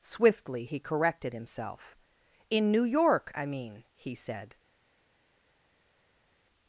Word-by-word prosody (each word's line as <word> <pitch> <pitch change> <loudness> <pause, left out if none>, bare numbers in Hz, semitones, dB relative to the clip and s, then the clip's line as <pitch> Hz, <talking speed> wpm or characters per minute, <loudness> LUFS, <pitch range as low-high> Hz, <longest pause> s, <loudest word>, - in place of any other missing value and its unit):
Swiftly 200 - +3
he 145 +2 -7
corrected 155 -4 0
himself. 115 0 -9 0.6
"In 215 -1 +4
New 220 +3 +5
York, 300 +5 +4
I 145 -1 -4
mean!" 120 -6 -9
he 130 - -10
said. - - -8
150 Hz, 100 wpm, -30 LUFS, -, 0.6 s, New